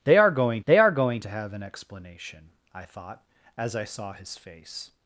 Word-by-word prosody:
"They - - +5
are 210 -1 +7
going 120 - -3
they - - +5
are 220 -1 +6
going 125 - -3
to 105 - -14
have 105 0 -11
an 105 - -13
explanation," 90 -5 -17 0.2
I - - -17
thought, - - -18 0.4
as 115 0 -7
I 105 -2 -6
saw 100 -2 -13
his 95 -1 -15
face. 80 -2 -16
105 Hz, 200 wpm, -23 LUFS, 95-120 Hz, 0.4 s, are